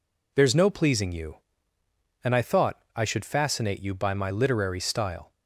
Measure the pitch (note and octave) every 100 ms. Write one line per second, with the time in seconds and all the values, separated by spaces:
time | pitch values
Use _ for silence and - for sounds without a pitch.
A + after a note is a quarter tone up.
0 | _ _ _ - C#3 C#3 G3+ - D#3 A2+
1 | F#2+ E2+ D#2 - _ _ _ _ _ _
2 | _ _ B2 B2 - F#3+ B2+ - _ -
3 | A2 A2 - D3 D3 - G#2+ G2 G2 F#2+
4 | G2+ G2 F#2+ G2 C3+ A#2 F#2+ F#2 - -
5 | G2+ E2 - _